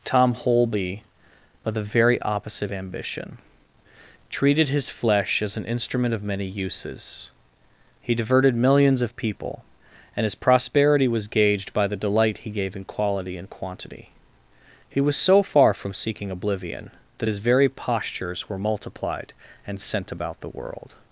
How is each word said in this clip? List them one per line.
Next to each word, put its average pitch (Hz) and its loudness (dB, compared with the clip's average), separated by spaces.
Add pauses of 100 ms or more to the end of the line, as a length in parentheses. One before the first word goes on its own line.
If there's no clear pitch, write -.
Tom 127 4
Holby, 113 0 (600)
by - -2
the 110 -2
very 117 2
opposite 104 -4
ambition, - -8 (920)
treated 143 2
his 135 0
flesh 104 2
as 104 -4
an 107 -6
instrument 120 0
of 104 -4
many 101 -4
uses; - -6 (720)
he 120 0
diverted 127 4
millions 135 4
of 120 -4
people, - -6 (520)
and 113 0
his 107 0
prosperity 139 4
was 113 0
gauged 104 2
by 104 2
the 98 -4
delight 107 2
he - -10
gave 101 -4
in 98 -8
quality 95 -4
and 92 -12
quantity. - -12 (800)
He 139 0
was 143 2
so 196 6
far 135 6
from 101 -6
seeking 104 -4
oblivion 92 -6 (300)
that 113 0
his 104 -2
very 127 4
postures 107 -4
were 98 -4
multiplied 98 -4 (340)
and 101 -6
sent - -2
about 85 -6
the - -8
world. - -12 (140)